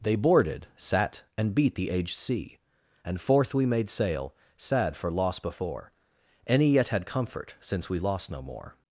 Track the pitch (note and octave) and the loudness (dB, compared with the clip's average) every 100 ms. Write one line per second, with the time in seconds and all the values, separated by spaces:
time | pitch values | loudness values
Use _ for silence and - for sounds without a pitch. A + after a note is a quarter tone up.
0 | G#2+ G#2+ C3+ F3 E2+ - - - - F#2+ | 0 2 6 4 4 -4 -12 -10 0 0
1 | G#2+ - _ - A2 G2+ C#3+ - F2+ F2+ | 0 -6 _ -2 0 2 2 0 -2 -2
2 | F2 - - A#2 B1 _ _ _ _ _ | -2 -4 -4 -4 -4 _ _ _ _ _
3 | F2 F2+ - C#3 C3 C3+ C3 A#2 G#2+ - | -6 -4 4 4 4 0 2 0 0 -2
4 | G2+ D2+ C2+ _ _ _ - C3 F2+ D2+ | 0 -2 -6 _ _ _ -2 0 0 -2
5 | F2 F2 F#2 - F2 - F2+ B1 - _ | -2 0 0 -2 -8 -6 -6 -6 -12 _
6 | _ _ _ _ - C3 D3+ C#3 B2 G#2 | _ _ _ _ 0 4 6 4 4 -2
7 | F2 C3 A#2+ - - - - F#2+ - F#2 | -2 -4 -2 -6 -12 -12 -4 -4 -2 -2
8 | G2 F#2+ - C#2 C2 A#1 G1+ - _ | 0 -2 -4 -8 -8 -10 -12 -18 _